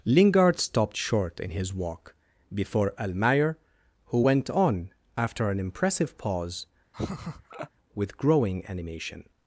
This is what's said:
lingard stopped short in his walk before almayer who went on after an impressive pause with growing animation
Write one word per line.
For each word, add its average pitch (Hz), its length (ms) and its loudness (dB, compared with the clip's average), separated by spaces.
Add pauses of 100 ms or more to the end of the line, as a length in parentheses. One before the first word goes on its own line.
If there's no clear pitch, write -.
lingard 180 540 6
stopped - 380 -2
short 98 460 -2
in - 80 -6
his 92 240 -4
walk 87 420 -8 (380)
before 101 440 0
almayer 120 600 0 (480)
who 120 160 0
went 135 300 2
on 110 400 0 (260)
after 117 340 -2
an 98 80 -2
impressive 156 600 -2
pause 90 480 -6 (1300)
with 101 220 -6
growing 123 500 2
animation 82 600 -10 (180)